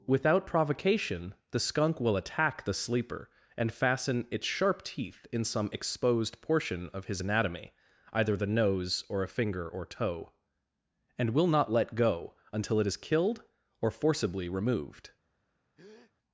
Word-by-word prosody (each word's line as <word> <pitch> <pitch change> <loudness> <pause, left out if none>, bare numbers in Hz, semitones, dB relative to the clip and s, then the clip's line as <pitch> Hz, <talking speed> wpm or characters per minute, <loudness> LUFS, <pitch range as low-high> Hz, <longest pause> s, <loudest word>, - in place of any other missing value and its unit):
Without 155 +9 +4
provocation 150 - +1 0.2
the 120 - 0
skunk 155 +5 +2
will 115 -5 +3
attack 150 - 0
the 100 - 0
sleeper 120 +4 -3 0.3
and 115 -1 0
fasten 125 0 +1
its - - -3
sharp - - +2
teeth - - -8
in 115 -1 -1
some 110 -2 -1
exposed 115 -1 0
portion 90 - 0
of 95 0 -9
his 95 -2 -4
anatomy, 100 -2 0 0.4
either 110 -1 +2
the 105 - -1
nose 95 -4 +2
or 100 -1 -1
a - - -4
finger 95 -4 -2
or - - -8
toe - - -5 0.9
and 120 -2 +1
will 160 +9 +4
not 150 -8 +4
let 115 0 +2
go 115 -7 +1 0.2
until 105 +1 0
it 105 - +2
is 100 - 0
killed 190 +9 +1 0.4
or 115 - +2
forcibly 110 - 0
removed. 95 - -3
115 Hz, 145 wpm, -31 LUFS, 100-135 Hz, 0.9 s, Without